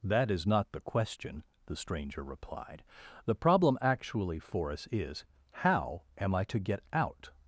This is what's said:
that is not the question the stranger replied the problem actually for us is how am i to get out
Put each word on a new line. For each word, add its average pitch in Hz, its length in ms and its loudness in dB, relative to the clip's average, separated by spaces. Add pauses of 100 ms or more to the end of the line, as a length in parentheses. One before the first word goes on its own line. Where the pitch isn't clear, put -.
that 107 280 2
is 87 160 0
not 104 240 4
the - 80 -8
question - 640 -4 (240)
the - 80 -4
stranger 73 480 -6
replied - 600 -12 (420)
the 110 100 2
problem 170 460 6
actually 107 580 0
for 78 320 -2
us - 200 -8
is 85 340 -4 (260)
how 113 520 0 (140)
am 95 160 0
i 92 120 2
to - 140 -4
get 98 340 -2
out - 380 -4 (160)